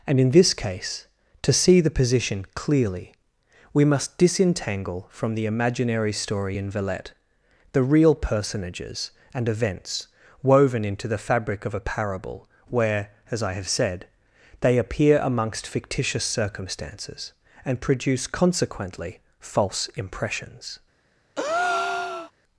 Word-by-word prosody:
And 140 -4 +3
in 130 -1 +5
this 185 +5 +9
case, 430 -2 -6 0.3
to - - +3
see 180 0 +8
the 160 -2 +3
position 120 -7 +1
clearly, 120 - -1 0.6
we 145 0 +5
must 145 -2 +1
disentangle 110 - +1
from 115 -1 -4
the 110 0 -2
imaginary 115 -1 0
story 100 -1 -3
in 100 0 -5
Villette 95 -3 -5 0.6
the 135 - +4
real 155 +4 +7
personages 105 - -5 0.2
and 120 -1 -3
events 110 -4 -3 0.3
woven 135 -4 +5
into 100 +3 -5
the 110 -2 -2
fabric 105 -2 -2
of - - -5
a 100 - -3
parable 95 - -6 0.2
where, 105 -4 0 0.2
as 120 -2 -4
I 105 - -2
have 95 -2 -8
said, 95 -2 0 0.5
they 125 -1 +4
appear 150 +5 +4
amongst 110 -7 -2
fictitious - - -3
circumstances 95 -3 -5 0.3
and 125 -2 -3
produce 130 -1 0
consequently 180 -1 -2 0.2
false 400 - -1
impressions. - - -7
115 Hz, 120 wpm, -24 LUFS, 100-135 Hz, 0.6 s, this